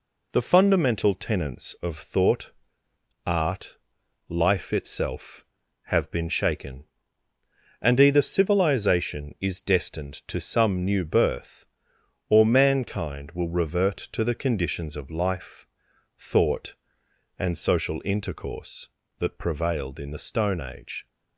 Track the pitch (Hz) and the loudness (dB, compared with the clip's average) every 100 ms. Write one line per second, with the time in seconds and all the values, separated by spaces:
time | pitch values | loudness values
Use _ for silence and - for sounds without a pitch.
0 | _ _ _ 120 - 175 196 190 139 110 | _ _ _ -2 4 4 6 4 2 2
1 | 104 95 - 101 76 62 - - 85 76 | 0 0 -2 -2 -2 -6 -10 -6 -6 -6
2 | - 98 92 120 - _ _ _ _ _ | -4 2 2 2 -6 _ _ _ _ _
3 | _ _ 92 85 80 90 - _ _ _ | _ _ -2 0 0 -4 -10 _ _ _
4 | _ _ _ 85 85 98 - 104 - - | _ _ _ 2 2 2 0 -4 -2 -2
5 | 76 65 - - _ _ _ _ - 90 | -2 -4 -12 -20 _ _ _ _ -2 -2
6 | - 85 82 - 95 76 73 67 - _ | 0 -4 -2 0 -2 -2 -8 -14 -18 _
7 | _ _ _ _ _ _ _ _ 117 123 | _ _ _ _ _ _ _ _ 0 6
8 | 143 143 - - 196 202 170 131 101 90 | 6 6 2 0 2 2 2 2 2 2
9 | - 76 73 - 95 90 - 92 - 80 | 0 -8 -10 -4 -4 -4 0 0 0 -8
10 | 71 - - 90 - 117 113 92 90 101 | -10 -12 -6 -6 -2 2 2 2 0 0
11 | 82 113 95 62 - - _ _ _ _ | 2 2 2 -2 -10 -20 _ _ _ _
12 | _ _ _ 107 110 127 139 135 123 - | _ _ _ 4 6 4 4 2 -2 -4
13 | 78 71 71 85 85 87 80 87 98 98 | -4 -6 -8 -4 -2 0 0 0 0 -2
14 | - - 113 117 131 107 85 - 80 73 | -8 -2 -2 -2 -2 0 0 -2 -6 -8
15 | 69 80 90 90 - - - _ _ _ | -6 -2 0 -2 -8 -20 -20 _ _ _
16 | _ _ - 107 80 71 - - _ _ | _ _ 0 2 4 0 -6 -16 _ _
17 | _ _ _ - 90 87 - 87 - 80 | _ _ _ -4 -2 0 0 0 0 -6
18 | 90 101 95 80 73 62 - - - _ | -2 -2 -4 -6 -8 -8 -10 -16 -16 _
19 | _ _ 87 _ 90 73 82 78 67 67 | _ _ -6 _ -4 -2 -2 -2 -6 -8
20 | 71 73 - 117 104 90 65 62 58 - | -8 -6 -4 -2 0 -2 -6 -12 -12 -14
21 | - _ _ | -14 _ _